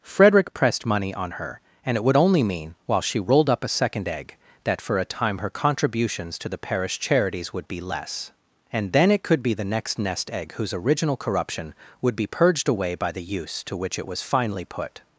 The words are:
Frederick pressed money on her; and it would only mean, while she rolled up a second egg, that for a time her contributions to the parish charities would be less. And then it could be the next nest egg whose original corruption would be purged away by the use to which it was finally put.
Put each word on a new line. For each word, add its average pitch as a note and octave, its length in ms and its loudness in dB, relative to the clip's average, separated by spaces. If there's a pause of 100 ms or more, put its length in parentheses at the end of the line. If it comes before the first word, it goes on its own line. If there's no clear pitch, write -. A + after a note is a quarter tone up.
Frederick G3 520 6
pressed - 320 2
money G2+ 280 0
on F2+ 180 -6
her; - 300 -10 (240)
and B2+ 100 0
it G#2+ 80 -2
would C3 140 6
only F3 260 6
mean, E2+ 320 -2 (100)
while G2+ 160 2
she - 180 -2
rolled C3+ 300 4
up B2 140 0
a A2+ 60 -6
second A2+ 380 -2
egg, D2+ 280 -8 (280)
that G2+ 180 0
for G2+ 180 0
a F#2 60 0
time G#2 340 -2
her G2+ 100 -4
contributions A#2 880 -2
to - 120 -8
the F2+ 80 -4
parish F#2+ 420 -4
charities F#2+ 540 0
would F2+ 140 -6
be F2 140 -8
less. - 500 -8 (420)
And G2+ 200 -2
then E3+ 180 6
it G#3 140 0
could D3+ 180 0
be A#2 120 0
the G2+ 100 -4
next G#2+ 340 -4
nest G2 320 -4
egg F2 240 -8
whose G#2+ 200 -4
original C#3 420 0
corruption E2+ 580 -4 (280)
would B2 140 0
be G#2+ 120 -2
purged E3+ 400 2
away F#2+ 280 0
by F2 160 -2
the F2 120 -8
use F2 400 -6
to - 120 -6
which F2+ 220 -4
it E2+ 100 -8
was F2+ 140 -8
finally G#2+ 440 -2
put. - 360 -10 (160)